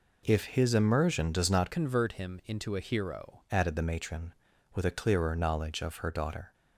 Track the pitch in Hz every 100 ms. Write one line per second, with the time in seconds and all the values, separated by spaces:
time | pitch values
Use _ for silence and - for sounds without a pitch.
0 | _ _ - 107 - - 127 113 107 120
1 | 175 - 82 82 87 95 90 175 151 127
2 | 117 - 92 90 - 107 110 98 - 113
3 | 92 58 - - _ 98 85 80 82 82
4 | - 82 82 _ _ _ _ - 87 -
5 | 117 95 82 82 82 78 78 - 82 -
6 | 82 78 76 80 85 _ _